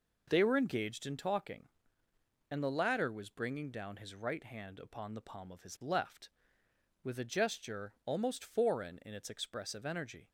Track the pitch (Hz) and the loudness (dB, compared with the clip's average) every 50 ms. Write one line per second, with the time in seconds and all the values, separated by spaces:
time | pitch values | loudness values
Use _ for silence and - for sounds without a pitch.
0 | _ _ _ _ _ - 151 170 202 226 254 277 262 170 - 113 110 107 113 - | _ _ _ _ _ 4 6 6 8 8 6 4 4 4 2 0 0 0 -2 -4
1 | - 139 143 135 - 185 202 196 - - - - - _ _ _ _ _ _ _ | -6 -6 -6 -2 0 0 0 0 -2 -6 -12 -12 -14 _ _ _ _ _ _ _
2 | _ _ _ _ _ _ _ _ _ _ 143 143 143 135 135 151 175 226 254 233 | _ _ _ _ _ _ _ _ _ _ -2 0 0 2 4 4 4 4 4 4
3 | 170 123 107 107 101 101 _ - - 120 135 147 151 139 120 113 98 101 110 113 | 2 2 0 -4 -8 -8 _ -2 -2 0 0 -2 -4 -4 -4 -6 -6 -6 -8 -8
4 | 107 98 98 98 110 120 151 160 - 113 123 110 101 95 95 95 - - - 113 | -10 -12 -10 -2 0 0 0 -2 -6 -10 -10 -8 -8 -10 -10 -12 -14 -10 -8 -8
5 | 107 104 107 110 - - - 98 92 90 90 90 - 90 - - 120 139 180 180 | -6 -6 -6 -8 -10 -10 -10 -10 -10 -10 -12 -14 -12 -14 -12 -8 -2 0 2 2
6 | - - - - - - _ _ _ _ _ _ _ _ _ _ _ _ _ _ | 0 0 -8 -18 -18 -20 _ _ _ _ _ _ _ _ _ _ _ _ _ _
7 | _ 131 120 127 120 117 - 180 220 226 - - - - 107 101 101 101 _ _ | _ -4 -2 -2 -4 -2 4 4 4 4 2 -4 -6 -8 -6 -6 -6 -8 _ _
8 | _ 120 139 185 226 254 254 - - - - 220 240 233 165 117 98 87 87 85 | _ -2 0 2 2 0 0 -2 -10 0 4 6 6 6 6 4 0 -4 -6 -10
9 | - 107 107 101 - - 110 - - - - 113 98 - - 107 117 147 170 175 | -10 -8 -8 -8 -8 -8 -6 -6 -8 -4 -4 -4 -4 -4 -6 -4 -4 -2 -2 -2
10 | 151 113 - - - _ | -4 -6 -10 -14 -14 _